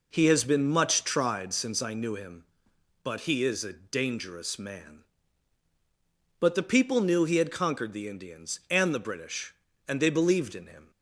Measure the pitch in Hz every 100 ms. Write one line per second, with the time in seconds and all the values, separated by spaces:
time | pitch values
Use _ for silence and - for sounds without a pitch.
0 | _ - 160 156 127 143 139 160 156 -
1 | - 156 123 104 95 - 117 107 117 110
2 | 117 101 95 87 85 _ _ _ _ _
3 | 131 113 - 135 127 104 104 82 92 135
4 | 131 117 95 87 85 - 98 95 78 76
5 | _ _ _ _ _ _ _ _ _ _
6 | _ _ _ _ 170 180 - 247 254 247
7 | 190 175 160 170 165 - 175 143 110 104
8 | 104 98 90 82 82 - _ 180 185 135
9 | 104 90 80 - - _ _ _ - 139
10 | 156 156 170 185 131 92 82 80 78 _